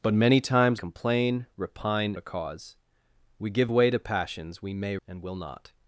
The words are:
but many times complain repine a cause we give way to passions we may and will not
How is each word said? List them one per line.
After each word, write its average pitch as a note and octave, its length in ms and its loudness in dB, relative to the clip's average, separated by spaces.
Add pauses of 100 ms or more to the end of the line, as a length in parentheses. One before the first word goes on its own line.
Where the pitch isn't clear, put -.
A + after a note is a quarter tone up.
but G#2+ 120 4
many B2 260 6
times B2 400 2
complain A#2+ 720 -2 (100)
repine G#2 600 -2
a F2+ 60 -10
cause D#2+ 540 -10 (640)
we A2 120 -4
give A#2+ 200 2
way A#2+ 220 6
to B2 80 0
passions E2+ 640 -6
we G2 120 -6
may G2 320 -4
and F#2 160 -14
will F2+ 140 -8
not D#2+ 380 -12 (140)